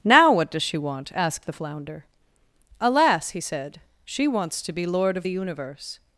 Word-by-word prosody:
"Now, 300 Hz, +8 st, +10 dB
what 165 Hz, -, +2 dB
does 160 Hz, -1 st, -2 dB
she 160 Hz, -, -2 dB
want?" 140 Hz, -2 st, -7 dB
asked 165 Hz, -6 st, -2 dB
the 165 Hz, -, -7 dB
flounder. 150 Hz, -1 st, -11 dB, 0.7 s
"Alas," 255 Hz, -, +4 dB
he 180 Hz, -, -8 dB
said, 155 Hz, +1 st, -7 dB, 0.2 s
"she 280 Hz, +2 st, -1 dB
wants 195 Hz, -, -2 dB
to -, -, -7 dB
be 175 Hz, 0 st, -5 dB
Lord 185 Hz, +1 st, 0 dB
of 185 Hz, 0 st, -5 dB
the 185 Hz, -, -4 dB
Universe." 155 Hz, -7 st, -8 dB
175 Hz, 185 wpm, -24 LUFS, 150-190 Hz, 0.7 s, Now